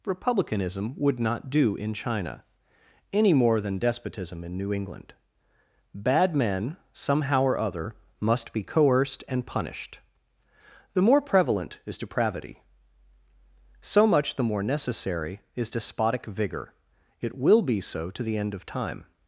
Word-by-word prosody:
Republicanism 115 - -1
would 140 -4 +1
not 115 +3 -2
do 140 -9 +3
in 110 +1 -4
China, 110 -5 -4 0.7
any 205 -2 +6
more 120 -5 +4
than 100 -2 -3
despotism 95 -7 -3
in 90 +1 -8
New 100 +1 -2
England. 100 -2 -7 0.8
Bad 130 - +2
men, 120 - 0
somehow 140 -2 +1
or 130 -1 +2
other, 100 0 -4 0.2
must 115 +2 0
be 110 - -3
coerced 135 0 +3
and 125 -2 -2
punished. - - -6 0.9
The 185 - +3
more 260 +9 +7
prevalent 185 - +1
is - - -5
depravity, - - -3 1.2
so 210 +1 +5
much 150 -9 +3
the 130 - -1
more 105 -4 0
necessary 100 - -2
is 115 -3 -3
despotic 115 +1 0
vigor: 105 -2 -5 0.5
it 115 +2 -5
will 180 - +7
be 125 - 0
so 85 -1 -2
to 120 - -6
the 110 -2 -2
end 105 -1 -3
of 95 - -12
time. - - -6
115 Hz, 140 wpm, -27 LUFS, 100-140 Hz, 1.2 s, more